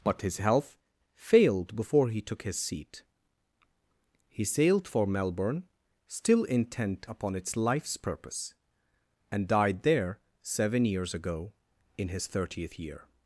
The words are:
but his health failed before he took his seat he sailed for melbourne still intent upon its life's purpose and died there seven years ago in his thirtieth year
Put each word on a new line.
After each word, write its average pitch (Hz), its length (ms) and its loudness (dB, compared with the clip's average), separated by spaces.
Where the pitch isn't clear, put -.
but - 180 0
his 92 160 -4
health 110 400 0
failed 110 640 4
before 123 320 4
he 110 140 -4
took - 200 -8
his 95 160 -6
seat - 440 -10
he - 160 -4
sailed 175 440 2
for 107 220 0
melbourne 98 560 -2
still - 360 2
intent 117 680 -2
upon 101 260 -4
its 92 220 -6
life's 117 400 -2
purpose - 560 -8
and 101 160 -2
died 104 360 2
there 113 360 2
seven 113 440 0
years 92 280 0
ago 85 400 -6
in 95 120 -4
his 90 180 -6
thirtieth 87 500 -6
year 76 300 -12